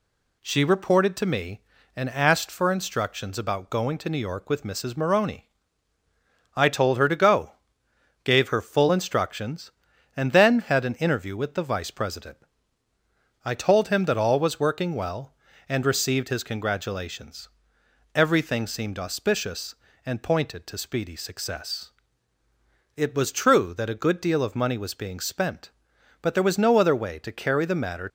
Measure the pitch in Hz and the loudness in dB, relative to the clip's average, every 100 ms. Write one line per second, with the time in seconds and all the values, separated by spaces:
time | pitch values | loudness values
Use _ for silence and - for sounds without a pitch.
0 | _ _ _ _ - 143 143 190 - 185 | _ _ _ _ -4 0 2 2 4 4
1 | 196 190 196 120 87 101 _ _ _ - | 4 0 -2 -2 -4 -12 _ _ _ -8
2 | 127 131 143 165 - - 180 190 - 120 | -6 2 4 4 0 -2 0 0 -2 -2
3 | 104 - 98 95 110 98 92 117 120 156 | -4 -4 -8 -6 -4 -4 -2 -2 -2 -4
4 | 170 156 104 92 - 143 107 95 127 123 | -4 -4 -4 -6 -4 -4 -4 -6 -6 -4
5 | 160 202 196 78 _ _ _ _ _ _ | 0 2 0 -6 _ _ _ _ _ _
6 | _ _ _ _ _ - 147 143 131 123 | _ _ _ _ _ 2 2 4 2 4
7 | 143 160 196 185 82 _ _ _ _ _ | 2 4 4 4 -2 _ _ _ _ _
8 | _ _ - 127 127 117 - 147 147 185 | _ _ 4 4 4 -2 0 2 4 2
9 | - 120 92 - 110 165 - _ _ _ | 0 0 -2 -4 -8 -10 -14 _ _ _
10 | _ - 131 175 214 240 - 135 127 120 | _ -4 2 6 6 4 2 2 2 -2
11 | 165 127 92 98 143 - 151 101 85 - | 0 0 -4 -6 -4 -6 -4 -4 -4 -4
12 | 104 82 78 - _ _ _ _ _ _ | -6 -6 -16 -20 _ _ _ _ _ _
13 | _ _ _ _ 127 120 - 208 214 202 | _ _ _ _ -8 -2 4 4 4 0
14 | 175 110 110 135 160 - 147 156 180 147 | 2 2 2 2 0 0 -2 0 -4 -2
15 | 90 98 135 _ _ - - 135 135 131 | -4 -6 -12 _ _ -20 -4 0 0 0
16 | - 131 123 120 - 110 107 101 - 95 | 0 -2 -2 -6 -4 -4 -2 -2 -4 -6
17 | 87 - 73 - - _ _ _ _ _ | -8 -12 -16 -20 -20 _ _ _ _ _
18 | _ 151 156 165 151 117 113 - 107 98 | _ 0 4 2 0 -4 -4 -6 -6 -8
19 | 92 - - 208 - 85 - - _ _ | -8 -4 -2 -2 -4 -8 -12 -16 _ _
20 | - 120 - 165 143 90 - 101 - 123 | -8 -8 0 0 0 -8 -12 -12 -6 -6
21 | 92 82 - - - 82 - - - _ | -6 -12 -14 -10 -10 -10 -10 -12 -12 _
22 | _ _ _ _ _ _ _ _ _ - | _ _ _ _ _ _ _ _ _ -4
23 | 147 139 131 - 262 240 92 87 113 107 | -2 0 -2 0 4 4 2 -4 -6 0
24 | 156 175 175 160 120 120 123 120 101 - | 0 0 0 0 -2 -2 -2 -2 -6 -8
25 | 101 90 - - 185 - - _ _ _ | -10 -8 -8 -2 -4 -4 -20 _ _ _
26 | _ _ 170 185 190 185 226 233 175 131 | _ _ -2 2 2 4 4 6 6 2
27 | 104 80 - - 139 139 165 180 98 87 | -2 -8 -12 -6 0 0 0 -2 -4 -6
28 | 92 | -10